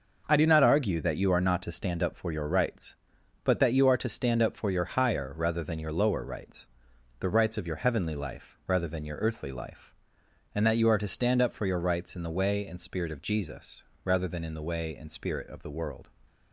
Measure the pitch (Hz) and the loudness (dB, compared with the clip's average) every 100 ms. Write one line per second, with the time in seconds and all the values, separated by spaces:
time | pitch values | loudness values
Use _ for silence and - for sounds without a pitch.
0 | _ _ - 147 160 156 127 147 123 82 | _ _ 2 4 6 8 8 6 2 0
1 | 82 78 98 90 92 87 - - 92 85 | 0 2 4 4 4 0 -2 -4 -2 0
2 | 82 - 87 78 76 92 85 - - - | -2 -2 -4 -2 0 2 0 -2 -10 -10
3 | _ _ _ _ - 123 127 131 135 127 | _ _ _ _ 0 2 2 4 4 4
4 | 117 - 120 117 110 - 101 90 87 - | 0 0 0 2 2 0 -2 0 0 0
5 | 127 78 67 73 78 82 78 80 78 78 | 0 0 -4 -2 0 0 -4 -4 -2 0
6 | 107 76 60 57 - - - _ _ - | 0 0 -4 -10 -10 -16 -16 _ _ -20
7 | _ - 92 104 110 - 85 78 127 117 | _ -6 0 2 2 -2 -4 -2 0 0
8 | 82 73 69 53 - _ - 92 85 80 | -2 -4 -6 -8 -18 _ -2 0 0 -6
9 | 76 73 110 110 69 64 55 - - _ | -6 -2 -2 -2 -8 -8 -10 -14 -20 _
10 | _ _ _ _ _ 104 110 113 113 107 | _ _ _ _ _ 0 0 4 4 2
11 | 101 - 123 127 123 - 98 90 87 87 | 0 -2 0 2 0 0 -2 0 0 -2
12 | - 90 85 82 98 104 95 87 - 95 | -4 -8 -4 0 0 0 -4 -8 -6 -4
13 | 82 73 - 107 80 65 - - _ _ | -4 -6 -2 -2 -4 -10 -14 -16 _ _
14 | - 92 90 85 82 78 78 85 82 76 | 0 0 0 -4 -6 -6 -4 -2 -4 -6
15 | 76 - 90 73 - 73 78 76 78 65 | -10 -6 -4 -4 -6 -12 -10 -6 -6 -8
16 | - _ _ _ _ | -16 _ _ _ _